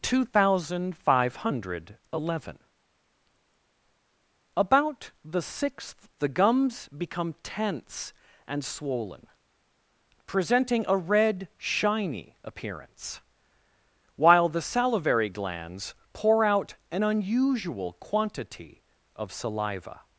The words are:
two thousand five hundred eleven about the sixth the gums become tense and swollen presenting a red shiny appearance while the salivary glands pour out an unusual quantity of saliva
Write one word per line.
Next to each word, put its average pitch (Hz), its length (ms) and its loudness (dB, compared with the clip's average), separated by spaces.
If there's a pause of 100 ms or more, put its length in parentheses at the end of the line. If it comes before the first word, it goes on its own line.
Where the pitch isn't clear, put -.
two 262 240 2
thousand 180 720 2
five 127 400 4
hundred 92 600 -4 (160)
eleven 160 460 -4 (2000)
about 277 560 2 (140)
the 160 160 -2
sixth - 760 -6
the 143 100 0
gums 226 600 2
become 170 540 -6
tense - 720 -6 (340)
and 143 180 -4
swollen 120 600 -6 (1000)
presenting 233 600 2
a 196 100 4
red 196 600 2
shiny 190 880 -2
appearance - 760 -12 (920)
while 175 320 8
the 160 160 -2
salivary 156 680 0
glands 90 680 -8 (180)
pour 220 320 2
out 202 300 0 (160)
an 185 120 -2
unusual 214 880 0
quantity - 880 -6 (360)
of 107 160 -8
saliva 107 720 -6 (140)